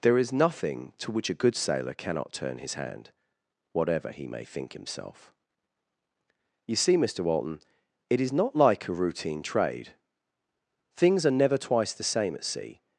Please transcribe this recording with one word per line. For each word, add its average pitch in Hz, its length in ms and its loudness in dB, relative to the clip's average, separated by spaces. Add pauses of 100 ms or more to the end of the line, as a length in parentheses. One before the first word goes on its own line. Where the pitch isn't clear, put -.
There 117 160 6
is 127 160 0
nothing 85 640 -2
to - 140 -8
which 110 180 -2
a 87 100 -4
good 123 160 4
sailor 67 380 -2
cannot 82 400 -6
turn 65 240 -6
his 64 160 -10
hand, 57 380 -10 (600)
whatever 82 400 0
he 71 140 -12
may 58 180 -10
think 65 300 -10
himself. - 580 -12 (1300)
You 113 100 -4
see, 180 220 4
Mister 120 240 0
Walton, 80 380 0 (500)
it 123 100 4
is 131 140 0
not 196 220 0
like 135 320 4
a 92 60 -4
routine 82 500 -4
trade. 65 500 -2 (1000)
Things 180 280 4
are 135 140 4
never 135 200 4
twice 113 360 0
the - 100 -10
same 101 320 -2
at - 120 -10
sea. - 360 -10 (160)